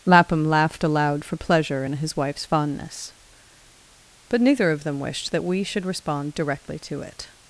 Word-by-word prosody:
Lapham 170 Hz, -3 st, +6 dB
laughed 155 Hz, +1 st, +2 dB
aloud 150 Hz, -2 st, +2 dB
for 175 Hz, -, -7 dB
pleasure 150 Hz, -6 st, +1 dB
in 135 Hz, +2 st, -4 dB
his 155 Hz, +2 st, -4 dB
wife's 145 Hz, -1 st, -3 dB
fondness; 150 Hz, 0 st, -3 dB, 1.2 s
but 240 Hz, -1 st, +2 dB
neither 240 Hz, -, +5 dB
of 150 Hz, +1 st, -4 dB
them 145 Hz, -2 st, -3 dB
wished 140 Hz, +4 st, -5 dB
that 170 Hz, -, 0 dB
we 185 Hz, +2 st, -1 dB
should 200 Hz, 0 st, -4 dB
respond 150 Hz, -5 st, -4 dB
directly 145 Hz, -4 st, -4 dB
to -, -, -8 dB
it. -, -, -12 dB
155 Hz, 170 wpm, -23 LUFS, 145-175 Hz, 1.2 s, Lapham